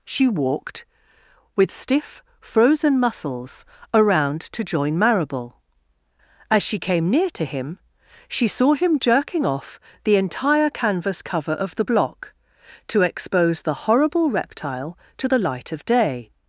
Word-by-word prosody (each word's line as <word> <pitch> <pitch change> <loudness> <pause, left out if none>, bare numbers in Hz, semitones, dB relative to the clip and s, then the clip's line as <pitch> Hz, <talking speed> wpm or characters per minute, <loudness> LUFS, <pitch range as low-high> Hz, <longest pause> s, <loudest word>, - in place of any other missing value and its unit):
She 265 - +2
walked, 150 - -3 0.7
with 195 -1 +3
stiff, 280 +3 -1 0.2
frozen 280 +4 +3
muscles, 140 - -3 0.3
around 165 -9 +3
to 225 - -5
join 155 -4 -1
Marable. 160 - 0 0.9
As 215 -2 +4
she 210 - +1
came 175 -2 0
near 330 - +2
to 160 - -4
him, 140 +5 -7 0.5
she 240 - +1
saw 255 +7 +4
him 325 -1 +1
jerking 275 +7 +2
off 135 0 -4 0.2
the 210 -1 +4
entire 280 - +2
canvas 200 - -2
cover 160 -3 -3
of 195 +1 -5
the 220 - -1
block 240 - -2 0.5
to 210 -4 +2
expose 170 -1 +1
the 155 -3 -4
horrible 300 +8 +3
reptile 145 - -5 0.2
to 260 - -1
the 260 -1 +3
light 140 - -4
of 155 -2 -8
day. 140 - 0
200 Hz, 140 wpm, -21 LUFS, 155-255 Hz, 0.9 s, As